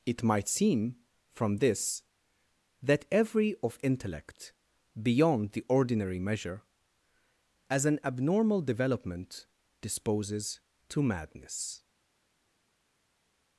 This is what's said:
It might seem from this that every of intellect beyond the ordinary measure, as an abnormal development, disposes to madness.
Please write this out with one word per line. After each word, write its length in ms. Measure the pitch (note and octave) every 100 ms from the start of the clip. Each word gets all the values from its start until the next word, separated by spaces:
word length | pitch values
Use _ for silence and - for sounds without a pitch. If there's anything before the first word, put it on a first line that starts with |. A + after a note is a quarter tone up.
It 200 | - A#2
might 240 | A2+ G#2+ -
seem 500 | - G#3 C3 A2+ B2+ _ _ _
from 280 | - A2 G#2
this 460 | C3 G2+ - - _ _ _ _ _ _ _ _
that 240 | B2+ D3 -
every 440 | G3 A3 A3 G#3+ F#3+
of 160 | - -
intellect 720 | C3+ C3 G2+ D#2 - - - _ _ _ _ A2
beyond 520 | A2+ A#2+ E3 B2+ G#2
the 120 | A2+ -
ordinary 500 | C3 B2 A2+ F#2+ F#2
measure, 440 | F#2+ G#2+ F2 F#2+ _ _ _ _ _ _ _ _ _ _ _
as 160 | C3+
an 140 | D3 D3+
abnormal 580 | C#3 B2 C#3 G3+ A3 G3+
development, 840 | C3 A2+ C3 B2 F#2 F2 F#2+ - - _ _ _
disposes 800 | G#2+ - A#2 G#2+ G2+ G#2+ G#2+ - _ _ _
to 160 | D3+
madness. 800 | C3+ F2+ D#2 - - - - - _ _ _ _ _ _ _ _ _ _ _ _ _ _ _ _ _